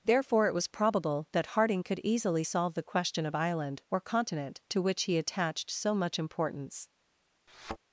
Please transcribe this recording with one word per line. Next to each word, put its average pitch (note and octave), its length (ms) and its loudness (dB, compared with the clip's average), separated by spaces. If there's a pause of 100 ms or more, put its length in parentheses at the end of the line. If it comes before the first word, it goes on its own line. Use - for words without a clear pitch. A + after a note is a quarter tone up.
Therefore A3+ 440 4
it F3+ 60 2
was F3 140 0
probable D#3+ 640 0
that E3+ 160 0
Harding G#3+ 360 2
could - 200 -2
easily G3+ 400 2
solve E3+ 340 0
the D#3+ 140 -4
question F3 360 -2
of D3+ 100 -4
"island D#3 540 -2
or F#3 100 0
continent," F3 680 -2
to F#3 140 0
which F#3+ 220 0
he E3+ 120 2
attached D#3+ 540 -2
so G#3+ 240 0
much F3+ 240 0
importance. D#3 720 -4 (1040)